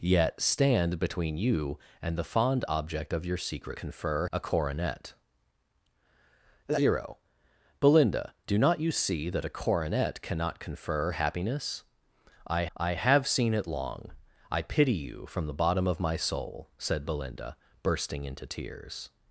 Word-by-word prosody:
yet 90 -2 +3
stand 105 -12 +4
between 80 -2 -2
you 80 - 0 0.2
and 85 0 -3
the 85 - 0
fond 125 +7 +2
object 80 0 -3
of 85 - -1
your 90 0 -2
secret - - -6
confer, 75 +3 -3
a - - -1
coronet.... 75 +4 -2 1.6
Zero, - - +2 0.6
Belinda, 145 - +6
do 100 - +2
not 170 +10 +5
you 160 +1 0
see 85 - +1
that - - -2
a - - -3
coronet 80 -2 0
cannot 85 0 -3
confer 75 +2 -3
happiness?' 90 - -2 0.6
'I 85 +1 0
I 85 +1 -1
have 135 +7 +5
seen 115 -3 +3
it 100 -5 -1
long; 70 -4 -5 0.4
I - - +1
pity 140 -6 +3
you 75 -6 -7
from 80 - -4
the 75 - -6
bottom 90 +4 +2
of 90 -3 0
my 80 0 0
soul,' - - -3
said 75 - -1
Belinda, 70 -6 -6 0.3
bursting 70 -1 -1
into 70 0 -9
tears." - - -9
85 Hz, 145 wpm, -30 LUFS, 80-110 Hz, 1.6 s, Belinda